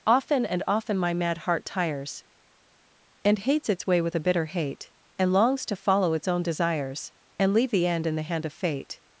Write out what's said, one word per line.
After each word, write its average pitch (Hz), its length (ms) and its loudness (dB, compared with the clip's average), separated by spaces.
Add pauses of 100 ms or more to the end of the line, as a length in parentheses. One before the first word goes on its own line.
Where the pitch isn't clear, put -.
Often 254 380 2
and 175 220 -2
often 208 300 -2
my 175 160 0
mad 170 260 -2
heart 170 260 -2
tires, 151 580 -6 (1000)
And 208 160 4
hates 285 300 0
its 185 160 -2
way 175 160 4
with 165 140 -2
a 170 40 2
bitter 170 260 0
hate, 156 460 -6 (280)
And 185 120 2
longs 233 360 2
to 208 80 -4
follow 190 380 2
its 160 140 -2
own 180 140 0
desires, 160 720 -2 (260)
And 196 160 2
leave 240 180 2
the 175 140 2
end 165 220 0
in 156 80 0
the 156 80 -2
hand 156 220 -4
of 151 80 -6
fate. - 480 -4 (180)